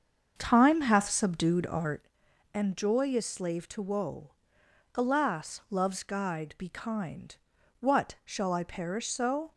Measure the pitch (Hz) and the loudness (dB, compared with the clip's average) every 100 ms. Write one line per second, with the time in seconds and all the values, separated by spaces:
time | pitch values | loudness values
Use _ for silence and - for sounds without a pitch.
0 | _ _ _ _ - 233 269 320 269 208 | _ _ _ _ 4 8 8 6 6 4
1 | - - 208 165 165 175 - - 165 143 | 4 0 0 2 2 2 0 -4 -4 -6
2 | _ _ _ _ _ 208 202 180 208 233 | _ _ _ _ _ -2 -2 0 0 2
3 | 277 247 - - 175 170 - - 190 202 | 2 -2 -2 -6 -4 -4 -6 -10 -4 -4
4 | 165 131 147 _ _ _ _ _ _ - | -4 -8 -14 _ _ _ _ _ _ -2
5 | 247 285 277 160 - - _ 190 190 185 | 2 2 2 -2 -8 -16 _ 0 0 -2
6 | - 196 196 160 151 - 180 - 233 220 | -6 -4 -2 -4 -8 -10 -12 -10 -6 -4
7 | 165 131 - - _ _ _ _ 247 277 | -6 -8 -16 -20 _ _ _ _ 2 2
8 | - - - - 190 175 175 - 170 208 | 0 -14 -12 -4 0 0 -2 -6 -4 -4
9 | - - 247 277 311 | -6 -2 -2 -2 -4